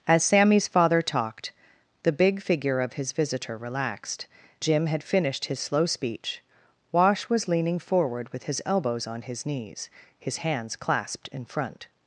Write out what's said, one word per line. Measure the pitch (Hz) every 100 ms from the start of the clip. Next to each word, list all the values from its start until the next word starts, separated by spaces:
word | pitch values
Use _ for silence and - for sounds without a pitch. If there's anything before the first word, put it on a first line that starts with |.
| -
As | 165
Sammy's | - 202 208 208 -
father | 185 170 165
talked, | 160 139 110 - - _ _ _ _ _
the | 170
big | 143 185 196
figure | - 165 139 131
of | 127
his | - 131
visitor | - 147 131 - 110
relaxed, | 120 131 131 101 - - - _ - _
Jim | 156 156 160
had | 151
finished | - 196 147 131 -
his | 131
slow | - 147 165
speech, | - 123 110 - - _ _ _ _ _
Wash | 170 190 202 -
was | 233 190
leaning | 170 165 175
forward | - 185 143 120 117
with | 131
his | - 135 -
elbows | 196 127 117 117
on | 113
his | 117 120 147
knees, | 139 104 - - - - _
his | - -
hands | 160 139 113 -
clasped | - 131 104 - -
in | 143
front. | 120 - 123 - - _